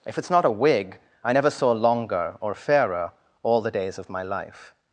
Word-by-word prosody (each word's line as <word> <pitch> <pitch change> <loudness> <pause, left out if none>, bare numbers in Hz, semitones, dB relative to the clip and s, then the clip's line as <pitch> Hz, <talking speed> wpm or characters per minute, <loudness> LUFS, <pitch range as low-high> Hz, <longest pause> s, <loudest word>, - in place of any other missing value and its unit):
if - - -10
it's 160 - -5
not 175 -1 +5
a - - +5
wig, 95 -10 +1 0.3
I 120 +1 +1
never 140 +3 +4
saw 125 - +1
longer 115 0 0
or 105 -2 -4
fairer 95 - +1 0.3
all 115 0 +3
the 115 0 -3
days 95 -4 -5
of 95 0 -13
my 95 -1 -6
life. 95 -2 -9
115 Hz, 205 wpm, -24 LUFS, 95-135 Hz, 0.3 s, not